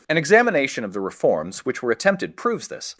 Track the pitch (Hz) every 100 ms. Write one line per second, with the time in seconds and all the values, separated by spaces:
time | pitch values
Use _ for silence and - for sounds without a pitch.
0 | - 160 156 214 240 165 139 - 107 98
1 | 95 - 117 85 85 - 131 127 123 113
2 | 196 196 85 - 240 202 - - -